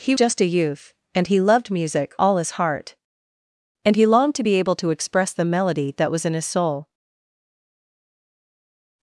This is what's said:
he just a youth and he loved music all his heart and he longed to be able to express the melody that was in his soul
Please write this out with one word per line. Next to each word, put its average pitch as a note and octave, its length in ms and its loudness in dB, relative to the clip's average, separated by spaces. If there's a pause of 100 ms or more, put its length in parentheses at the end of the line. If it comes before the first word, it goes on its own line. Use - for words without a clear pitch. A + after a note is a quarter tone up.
he C4 140 0
just A#3+ 260 0
a G3 60 4
youth E3+ 480 -2 (200)
and F3+ 140 0
he F#3+ 140 2
loved A3 280 2
music D#3+ 480 -4
all F#3+ 200 2
his E3 140 -4
heart D#3+ 440 -6 (880)
and G#3 100 4
he A3 120 4
longed B3+ 300 4
to C4 60 -4
be G#3+ 140 0
able F#3 220 0
to E3+ 140 -4
express F#3 420 -2
the F3 120 -4
melody E3+ 520 -2
that D3+ 160 0
was D#3+ 120 -4
in E3 100 -2
his D#3+ 120 -6
soul D#3 420 -4 (2250)